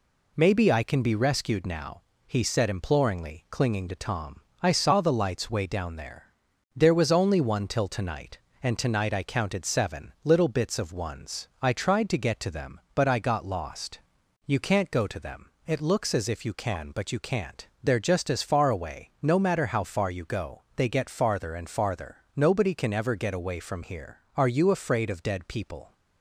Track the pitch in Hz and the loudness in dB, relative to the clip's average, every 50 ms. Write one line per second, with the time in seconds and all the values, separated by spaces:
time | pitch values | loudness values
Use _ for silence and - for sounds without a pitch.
0 | _ _ _ _ _ _ _ - 156 185 214 214 226 185 120 113 113 - - 139 | _ _ _ _ _ _ _ 4 6 6 6 6 6 6 6 4 2 2 0 2
1 | 113 117 110 104 123 143 135 - - - 113 95 - 92 85 78 71 67 - - | 2 2 2 2 2 2 2 0 0 -2 -2 -2 -2 -4 -6 -6 -8 -10 -12 -16
2 | _ _ _ _ _ _ - 127 104 - - 143 120 101 98 90 - - 147 147 | _ _ _ _ _ _ -2 0 0 2 2 2 2 2 0 -4 0 2 4 4
3 | 139 117 95 87 80 73 78 82 _ _ - - 143 123 107 98 92 90 92 _ | 4 2 0 -2 -6 -10 -12 -14 _ _ 0 0 2 2 2 -2 -4 -6 -8 _
4 | - - 98 82 76 69 - - _ _ _ _ - 185 170 - - 156 185 202 | -6 -4 -4 -4 -6 -10 -14 -20 _ _ _ _ 0 2 2 2 2 4 2 4
5 | 170 165 131 113 101 95 90 - - - 113 104 98 87 - 101 90 87 82 80 | 2 2 2 2 0 -2 -2 -6 -6 -4 -2 -2 -2 -2 -4 -4 -4 -6 -8 -10
6 | 80 - - - - _ _ _ _ _ _ _ _ _ _ 127 156 160 165 170 | -12 -12 -14 -18 -20 _ _ _ _ _ _ _ _ _ _ 4 6 6 6 6
7 | 165 139 165 175 190 202 202 180 139 113 107 104 101 95 - 117 101 92 - - | 4 4 4 4 4 4 4 4 4 2 2 0 -2 -2 -2 -2 -2 -2 -4 -6
8 | 98 87 78 69 62 - - _ _ _ _ _ - 127 113 - - 123 110 104 | -4 -4 -6 -8 -12 -16 -20 _ _ _ _ _ 0 0 0 0 0 0 0 0
9 | 107 107 104 98 92 - - 127 110 95 - 95 - - - 131 110 92 - 71 | 0 0 0 -2 -4 -2 -2 -2 -2 -2 -4 -6 -4 -2 0 0 0 0 -4 -10
10 | - - - _ _ 147 160 170 180 143 110 135 110 - - - 98 80 90 87 | -14 -16 -20 _ _ 4 6 6 4 2 2 0 -2 0 -2 -6 -6 -6 -6 -6
11 | 85 80 71 67 69 - - - - _ _ _ - 127 120 - - - 190 214 | -6 -6 -8 -12 -12 -12 -12 -12 -12 _ _ _ 0 0 0 2 2 2 2 2
12 | 233 196 - 139 113 117 107 _ - 104 78 78 69 65 65 - _ _ _ - | 2 0 -2 0 0 -2 -2 _ -6 -6 -6 -6 -10 -10 -16 -20 _ _ _ 2
13 | 139 135 127 117 98 127 113 101 76 95 95 87 76 69 - - - - - - | 2 4 2 0 2 0 0 0 -2 -4 -4 -4 -4 -6 -10 -12 -12 -12 -14 -18
14 | _ _ _ _ _ _ _ _ _ - 139 127 - - 190 202 190 - - 131 | _ _ _ _ _ _ _ _ _ -2 0 0 2 2 2 2 2 2 0 0
15 | 104 95 - - - - - - - _ _ _ _ - 160 143 151 151 196 214 | 0 0 -4 -10 -10 -10 -12 -12 -18 _ _ _ _ -4 -4 -2 2 0 0 0
16 | - - - 135 98 117 110 - - 110 95 - - 127 98 82 76 73 76 - | 0 0 -2 0 0 0 -4 -4 -4 -8 -8 -4 -4 -4 -4 -4 -6 -6 -8 -8
17 | 98 - - 110 - - 135 113 85 - - - - _ _ _ - 139 127 117 | -6 -6 -6 -8 -6 -4 -4 -4 -4 -8 -14 -18 -20 _ _ _ 0 2 2 2
18 | 104 - 180 175 - - 139 - - - 151 143 147 139 113 90 85 76 71 - | 2 2 0 2 2 -2 -4 -4 0 0 2 4 4 2 2 0 -4 -8 -10 -12
19 | - _ _ _ - 147 165 196 190 185 175 165 147 113 - 107 98 - - 113 | -16 _ _ _ 0 2 4 4 4 2 2 2 0 0 0 -2 -2 0 -2 -2
20 | 101 92 90 90 85 _ - 98 82 69 - - _ _ _ - 131 120 - 135 | 0 0 -2 -6 -6 _ -4 -4 -4 -6 -10 -16 _ _ _ -2 -2 0 0 -2
21 | 123 - - - 131 113 104 92 82 82 80 87 85 - - - 107 98 92 - | -4 -4 -2 0 2 2 2 0 -2 -6 -8 -8 -8 -6 -2 0 0 0 0 -4
22 | 76 - - _ _ _ _ 139 143 160 196 196 202 190 175 - - 113 104 107 | -8 -14 -14 _ _ _ _ 2 4 4 4 4 2 0 0 0 -2 0 0 0
23 | 110 127 120 90 - 104 90 90 87 92 90 82 - - - 87 82 - 92 78 | 0 -2 -2 -2 -2 -4 -4 -4 -4 -4 -6 -6 -6 -8 -8 -8 -8 -10 -10 -10
24 | 69 - - _ _ _ _ - 139 127 120 139 170 196 190 - - - 131 113 | -10 -14 -18 _ _ _ _ 2 2 2 4 4 4 4 2 0 0 0 0 0
25 | 113 104 98 85 _ 110 101 92 90 - - 117 95 _ 85 73 58 - _ _ | 0 -2 -4 -4 _ -4 -4 -4 -6 -6 -8 -8 -6 _ -10 -14 -14 -18 _ _
26 | _ _ _ _ | _ _ _ _